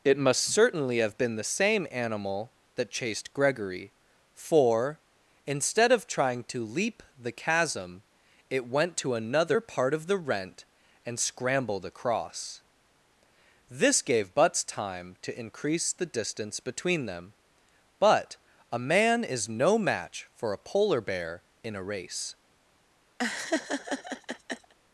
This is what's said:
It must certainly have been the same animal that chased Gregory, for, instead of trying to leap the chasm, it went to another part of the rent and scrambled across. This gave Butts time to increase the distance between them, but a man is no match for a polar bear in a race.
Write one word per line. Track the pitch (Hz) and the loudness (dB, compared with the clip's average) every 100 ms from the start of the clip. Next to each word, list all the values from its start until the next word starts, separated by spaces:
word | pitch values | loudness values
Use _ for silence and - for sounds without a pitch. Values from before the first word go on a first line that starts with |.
It | 139 139 | 4 6
must | 135 123 | 4 4
certainly | - 208 233 165 131 120 | 2 4 4 4 0 2
have | 110 - | 0 0
been | 123 | -2
the | 110 | 0
same | 104 - 196 214 160 | -4 0 2 2 -2
animal | 123 117 107 98 98 117 _ _ | -4 -2 -2 -4 -4 -6 _ _
that | - 120 | -6 -4
chased | - 120 101 - | -4 -4 -6 -8
Gregory, | - 139 131 98 92 98 _ _ _ _ | 4 4 4 -6 -6 -12 _ _ _ _
for, | - - 160 123 113 135 156 _ _ _ _ | -20 4 6 6 4 0 -4 _ _ _ _
instead | - 139 - - 233 | -6 -2 0 4 6
of | 247 - | 6 2
trying | - 135 123 | 0 0 0
to | 117 127 | -6 -6
leap | 110 131 226 - - - | -4 -2 -2 -4 -20 -10
the | 120 | -10
chasm, | - - 165 160 107 90 90 _ _ _ _ _ | -4 0 2 2 -2 -8 -14 _ _ _ _ _
it | 131 120 | -4 0
went | 135 175 160 | 0 0 -2
to | 139 | -4
another | 117 113 143 170 220 | -4 0 0 4 0
part | - - 127 | 0 0 0
of | 156 160 | 0 -2
the | 196 | -2
rent | 147 104 95 - - _ _ _ | 0 -2 -4 -14 -20 _ _ _
and | - 117 | -8 -4
scrambled | - - 123 135 117 98 | -4 -2 0 0 0 -4
across. | 87 - 123 107 82 - - - _ _ _ _ _ _ _ _ _ _ _ | -6 -4 -2 -2 -4 -10 -14 -16 _ _ _ _ _ _ _ _ _ _ _
This | 127 254 269 | 2 4 4
gave | - 117 98 | 2 0 2
Butts | 143 170 - | 4 4 4
time | - - 101 90 90 92 | -4 -6 -6 -8 -12 -12
to | - 123 | -12 -10
increase | 110 - 147 165 - | -12 -6 -2 0 -2
the | - 175 | -4 -4
distance | 117 101 - 107 - | -4 -4 -6 -8 -8
between | - - 180 175 | -10 -6 -2 -2
them, | 113 87 92 _ _ _ _ _ _ _ | -2 -10 -14 _ _ _ _ _ _ _
but | 208 135 - - _ _ _ | 4 4 0 -18 _ _ _
a | 120 | -6
man | 127 180 226 233 | 2 4 4 2
is | 226 127 113 | 0 -4 -4
no | 110 151 220 | 2 4 4
match | 170 104 82 - - | 2 0 -4 -14 -16
for | - 113 | -6 -6
a | 98 | -6
polar | - 202 208 139 | -2 0 2 2
bear | 101 92 85 85 _ _ | 0 -4 -4 -10 _ _
in | 117 | -10
a | 101 | -8
race. | 92 101 87 - - - _ _ _ _ _ _ _ _ 240 - - 320 - 285 - 277 740 - - - - 247 _ _ _ | -6 -6 -8 -10 -10 -12 _ _ _ _ _ _ _ _ -6 -4 -2 -4 -2 -6 -4 -8 -8 -12 -12 -14 -12 -14 _ _ _